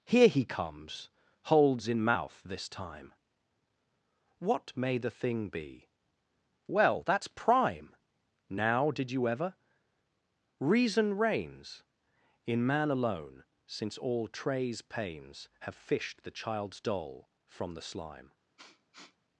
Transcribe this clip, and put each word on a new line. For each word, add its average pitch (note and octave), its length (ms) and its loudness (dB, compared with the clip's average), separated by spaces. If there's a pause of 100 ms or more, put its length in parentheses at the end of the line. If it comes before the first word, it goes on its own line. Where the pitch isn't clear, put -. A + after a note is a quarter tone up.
"'Here A#3+ 240 8
he C#3 160 4
comes, D#2 680 -8 (340)
holds C3+ 440 6
in A#2 160 2
mouth G#2 400 0
this F#2+ 240 -8
time D2+ 460 -12 (1300)
What - 360 -2
may B2+ 220 0
the A#2 140 -2
thing A2+ 380 -2
be? D2 400 -12 (800)
Well, C#3+ 380 4
that's F#3+ 220 0
prime! B2 680 2 (540)
Now A#2 400 2
did C3 220 -4
you B2+ 160 0
ever? C#3+ 260 -2 (1040)
Reason G#3 580 4
reigns C#3 680 -4 (640)
In A#2+ 180 0
man D3 240 2
alone, F2 540 -2 (240)
since - 300 -6
all A#2+ 300 -2
Tray's B2+ 540 -4
pains D#2 680 -10 (120)
Have - 140 -10
fished - 480 -4
the A2 80 -12
child's G#2 500 -6
doll D#2+ 500 -6 (160)
from F2 300 -8
the D#2+ 80 -12
slime!' D2 480 -12 (1080)